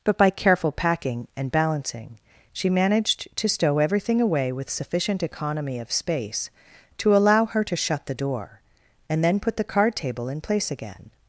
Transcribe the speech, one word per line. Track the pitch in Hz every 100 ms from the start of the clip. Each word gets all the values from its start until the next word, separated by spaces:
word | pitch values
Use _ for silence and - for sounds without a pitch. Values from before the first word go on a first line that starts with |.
But | - 202
by | 196
careful | - 202 180 156
packing | - 170 170 135 120 -
and | - 135
balancing | 156 160 151 - 113 110 113 _ _ _
she | - 190
managed | 185 190 214 214 - - -
to | 214
stow | - 160 147
everything | 151 202 - 233
away | 233 151 131
with | 127 135
sufficient | - 143 175 - 190
economy | 165 - 151 151 143 123
of | 117
space | - - 156 107 - - _ - - _ -
to | 214
allow | 202 208 214
her | 226 220
to | 214 170
shut | - 147 -
the |
door, | 127 139 123 92 - _ _ _ _ _
and | 160
then | 165 196
put | 226 220
the |
card | 208 202 214
table | 220 139 117 123
in | 147
place | - 208 -
again. | 131 107 - 98 _